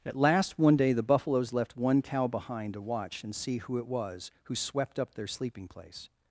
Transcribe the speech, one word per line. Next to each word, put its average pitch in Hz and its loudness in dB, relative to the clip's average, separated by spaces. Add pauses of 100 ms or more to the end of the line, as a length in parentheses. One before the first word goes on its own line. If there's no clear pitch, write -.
At 127 -6
last 156 4
one 151 8
day 131 4
the 117 2
buffaloes 127 2
left 120 -2
one 131 4
cow 131 -2
behind 110 -6
to 101 -10
watch 104 -6
and 107 -8
see 127 -4
who 123 -4
it 117 -4
was 104 -6 (120)
who 127 -8
swept - -4
up 127 -4
their 104 -8
sleeping 101 -8
place. - -18 (200)